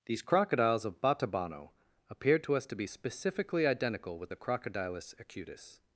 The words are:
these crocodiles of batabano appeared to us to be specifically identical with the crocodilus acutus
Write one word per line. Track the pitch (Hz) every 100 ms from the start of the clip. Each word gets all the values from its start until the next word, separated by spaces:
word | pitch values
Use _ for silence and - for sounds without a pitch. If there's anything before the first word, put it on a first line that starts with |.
these | - 110
crocodiles | - 180 202 127 113 113
of | 107 87
batabano | 131 151 117 92 87 73 73 _ _ _ _
appeared | - 131 156
to | -
us | 139
to | -
be | 104 101
specifically | - 123 - 190 180 196 170 151
identical | 131 123 101 92 85
with | 87
the |
crocodilus | 95 - 123 117 101 92 90 -
acutus | - - 98 85 - - - _